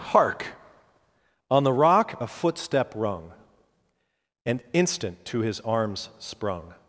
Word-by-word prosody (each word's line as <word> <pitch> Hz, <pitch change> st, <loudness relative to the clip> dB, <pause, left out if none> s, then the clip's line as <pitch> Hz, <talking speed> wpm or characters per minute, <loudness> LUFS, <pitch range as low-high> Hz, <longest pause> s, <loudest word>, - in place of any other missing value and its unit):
Hark! -, -, +3 dB, 1.0 s
on 135 Hz, +1 st, +5 dB
the 135 Hz, -1 st, +4 dB
rock 175 Hz, -, +5 dB
a -, -, -4 dB
footstep 165 Hz, -6 st, -1 dB
rung, 95 Hz, -7 st, -5 dB, 1.1 s
And 120 Hz, +1 st, -1 dB
instant 110 Hz, -, 0 dB
to 120 Hz, -, -4 dB
his 110 Hz, -1 st, -2 dB
arms 110 Hz, -1 st, -2 dB
sprung. 85 Hz, -6 st, -8 dB
115 Hz, 115 wpm, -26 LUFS, 100-140 Hz, 1.1 s, on